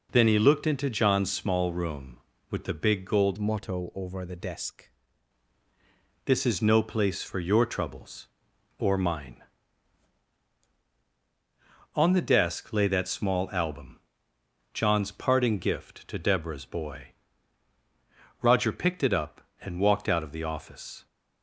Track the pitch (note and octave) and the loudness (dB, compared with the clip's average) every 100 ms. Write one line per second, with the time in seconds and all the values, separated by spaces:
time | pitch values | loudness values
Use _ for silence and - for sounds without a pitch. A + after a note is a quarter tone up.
0 | _ B2 A2+ G#2+ A2+ D3+ D#3+ C#3+ C#3 A2 | _ 2 4 6 4 4 -2 -2 -4 0
1 | G#2+ G2 F#2+ - G#2 F2+ F2+ F2 E2+ D2 | 2 2 0 -4 -2 0 0 -2 -4 -6
2 | C2 B1 _ _ _ G2 - D#2+ G#2+ G2+ | -10 -18 _ _ _ -8 -6 -2 0 0
3 | F#2 G#2 G2 F#2+ G#2 G#2+ - F#2 F2 G2 | 0 0 0 0 -4 -4 -4 -6 -6 -8
4 | F#2 F#2 F2+ F2+ F#2 E2+ - - - _ | -8 -8 -8 -8 -8 -8 -10 -12 -20 _
5 | _ _ _ _ _ _ _ _ _ _ | _ _ _ _ _ _ _ _ _ _
6 | _ _ - C3 B2+ F#2+ A2 A2 A2 A2 | _ _ -2 0 0 2 4 4 2 0
7 | G2+ F#2+ - F#2+ F2 G#2+ A#2 - D#2 - | -2 -2 -8 -6 2 2 2 -2 -4 -6
8 | - - - _ _ _ _ _ G#2 F#2+ | -16 -18 -20 _ _ _ _ _ 0 2
9 | F#2 D#2 C2+ - - _ _ _ _ _ | 0 -2 -10 -18 -20 _ _ _ _ _
10 | _ _ _ _ _ _ _ _ _ _ | _ _ _ _ _ _ _ _ _ _
11 | _ _ _ _ _ _ _ - _ - | _ _ _ _ _ _ _ -20 _ 2
12 | E3+ F#3 B2+ A#2+ F2 - - G#2 G2+ F#2 | 4 4 4 4 4 -4 -4 0 2 2
13 | F#2 - G2 F#2 F#2+ F#2 E2 D2+ C2+ - | -2 -2 0 0 0 -2 -4 -6 -14 -20
14 | _ _ _ _ _ _ _ - A2 G#2+ | _ _ _ _ _ _ _ -2 2 2
15 | F#2+ - - C3 B2 G#2 G2+ D2+ - - | 0 -4 2 2 2 0 -2 -2 -6 -20
16 | - G2 G2+ F#2+ D#2+ C#2+ - E2+ D#2 C#2 | -10 -4 0 0 -2 -10 -8 -6 -6 -10
17 | C2 _ _ _ _ _ _ _ _ _ | -16 _ _ _ _ _ _ _ _ _
18 | _ _ - _ A#2+ A#2+ A2+ - F3+ F3+ | _ _ -20 _ 4 4 2 0 -4 0
19 | C3 F2+ D2+ - _ _ F#2+ F2 G2+ G2+ | 2 2 -2 -12 _ _ -8 2 2 4
20 | - E2+ D#2 D#2+ D#2+ D#2 - C#2 - - | 2 0 -2 -6 -4 -6 -10 -16 -16 -16
21 | _ _ _ _ | _ _ _ _